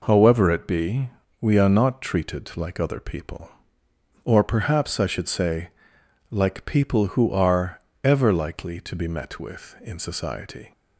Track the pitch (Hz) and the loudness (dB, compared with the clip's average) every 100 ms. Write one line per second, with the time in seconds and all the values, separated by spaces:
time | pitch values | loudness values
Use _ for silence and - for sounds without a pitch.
0 | - 104 110 120 92 82 - 85 85 123 | 4 6 8 6 4 2 -2 -2 -2 -4
1 | 127 _ _ _ 113 104 98 101 127 123 | -6 _ _ _ 2 4 6 4 2 -2
2 | - 90 78 73 - - 82 - 82 - | -4 -4 -4 -10 -10 -8 -8 -4 -6 -6
3 | - 76 - - - _ _ _ _ _ | -10 -10 -12 -16 -16 _ _ _ _ _
4 | _ _ - 110 101 113 101 151 139 - | _ _ 2 2 4 0 0 0 -2 -2
5 | 95 - 85 - 87 82 85 _ _ _ | -2 -2 -6 -2 -2 -2 -8 _ _ _
6 | _ _ _ 104 95 - - 143 139 120 | _ _ _ 0 0 -2 -2 -2 0 0
7 | 101 - 117 95 92 90 87 - _ _ | 0 0 0 2 2 2 -2 -8 _ _
8 | 135 139 123 87 76 - 90 85 - 87 | 0 2 4 2 -2 -8 -10 -10 -10 -6
9 | 82 82 65 - 57 - - - - 82 | -4 -4 -8 -12 -12 -14 -18 -18 -14 -10
10 | - 85 78 55 - - - _ _ | -10 -8 -8 -8 -12 -16 -20 _ _